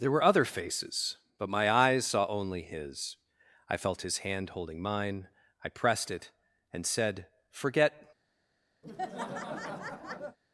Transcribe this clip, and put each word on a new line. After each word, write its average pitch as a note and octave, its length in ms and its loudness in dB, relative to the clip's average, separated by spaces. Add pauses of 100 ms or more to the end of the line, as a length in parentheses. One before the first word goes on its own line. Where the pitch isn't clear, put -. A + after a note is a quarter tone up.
There C3+ 100 2
were D3+ 120 4
other F3 220 8
faces, - 720 -4 (200)
but G2+ 100 -4
my G#2 220 4
eyes B2+ 380 6
saw G2+ 220 4
only F#2+ 340 -2
his: D2 560 -8 (500)
I - 80 0
felt F#2+ 240 -2
his F2+ 200 -4
hand G2 360 -4
holding E2 260 -6
mine, G2+ 460 -2 (340)
I - 60 -8
pressed - 420 2
it, - 220 -8 (400)
and F2 140 -6
said, G2+ 400 0 (240)
'Forget. - 560 2 (2500)